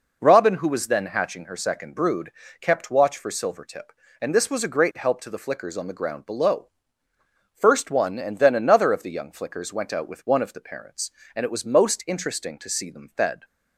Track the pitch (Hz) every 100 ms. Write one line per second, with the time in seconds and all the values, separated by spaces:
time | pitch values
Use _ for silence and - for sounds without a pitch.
0 | _ _ 131 202 214 180 165 135 110 110
1 | 95 104 90 90 87 90 104 82 78 71
2 | 170 95 80 _ - - - 165 - 127
3 | 143 - 107 - 98 85 76 - - _
4 | _ _ 123 196 - 262 214 131 165 -
5 | 127 123 120 104 - - 87 92 92 90
6 | 82 73 - 113 175 - _ _ _ _
7 | _ _ _ _ _ _ 208 262 - 139
8 | 95 104 101 104 139 120 120 214 165 101
9 | 92 82 73 - 87 87 90 104 101 90
10 | 78 - - 135 110 - - 65 52 -
11 | - _ - 113 117 113 113 139 214 -
12 | - 180 160 - 87 73 - - 90 76
13 | 73 - 85 58 _ _ _